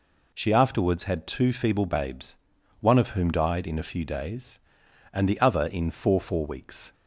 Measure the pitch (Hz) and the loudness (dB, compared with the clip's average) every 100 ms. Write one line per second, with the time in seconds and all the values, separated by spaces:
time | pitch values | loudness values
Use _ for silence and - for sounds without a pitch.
0 | _ _ _ - 107 110 127 - 90 87 | _ _ _ -4 4 4 4 2 0 0
1 | - 87 - - 127 120 117 104 95 78 | -2 -4 -4 0 0 2 0 0 0 -2
2 | 67 64 - - _ _ _ _ 110 127 | -4 -8 -16 -18 _ _ _ _ 4 4
3 | - 101 87 80 80 87 87 80 - 87 | 4 0 0 2 0 -2 -4 -6 -6 -6
4 | 76 71 73 120 - - _ _ _ _ | -4 -6 -6 -10 -12 -20 _ _ _ _
5 | - 98 95 104 127 90 76 90 85 - | -10 -2 0 4 2 2 -2 -2 -4 0
6 | 110 95 - 85 73 67 - - - _ | 2 2 0 -4 -4 -8 -10 -12 -12 _